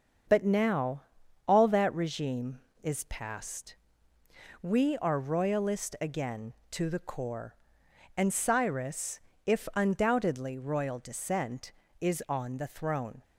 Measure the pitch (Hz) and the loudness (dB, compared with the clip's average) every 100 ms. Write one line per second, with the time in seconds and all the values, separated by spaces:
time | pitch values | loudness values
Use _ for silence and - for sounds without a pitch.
0 | _ _ _ 208 196 202 220 175 127 139 | _ _ _ 4 6 2 2 2 -2 -4
1 | _ - - - - 202 226 202 202 165 | _ -20 -20 -10 4 6 8 6 2 0
2 | 165 - 143 127 123 131 _ _ 156 143 | -4 -2 -2 -2 -4 -8 _ _ -6 -6
3 | - - 110 107 - - - - _ _ | -6 -8 -8 -8 -10 -12 -14 -20 _ _
4 | _ _ _ - - - 175 226 285 302 | _ _ _ -20 -20 -12 0 2 2 2
5 | 165 143 135 165 190 208 202 202 - - | 0 0 0 0 2 2 0 -2 -6 -6
6 | 160 143 131 110 110 - _ - 165 175 | -4 -2 -4 -4 -10 -14 _ -4 -2 -2
7 | - - 123 117 113 _ _ _ _ - | -6 -6 -4 -6 -8 _ _ _ _ -20
8 | - - 190 - - 240 240 135 127 - | -10 0 0 2 2 2 2 0 -4 -6
9 | - - - _ - 220 - 202 196 185 | -8 -10 -18 _ 0 0 2 0 2 4
10 | 214 240 196 127 131 131 135 147 139 123 | 4 4 2 -2 -6 -6 -2 0 0 -4
11 | - - - 190 123 127 - - _ _ | -8 -10 -2 -2 -2 -6 -12 -20 _ _
12 | 170 165 - 139 123 131 143 - 156 151 | -2 -2 -2 -4 -2 -6 -8 -4 -2 -2
13 | 117 131 _ | -2 -10 _